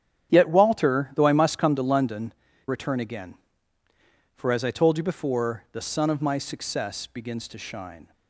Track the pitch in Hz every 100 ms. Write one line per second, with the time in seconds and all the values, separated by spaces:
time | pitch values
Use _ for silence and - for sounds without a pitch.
0 | _ _ _ 165 160 175 214 226 147 131
1 | 135 - 147 147 156 - 160 135 127 139
2 | 131 107 113 _ _ _ - 131 - 127
3 | 110 113 90 - _ _ _ _ _ _
4 | _ _ _ _ 131 123 127 - 165 160
5 | 170 - 147 123 117 117 _ - - -
6 | 156 147 143 139 - - - 147 104 -
7 | - 123 117 117 - 110 - 110 90 85
8 | - _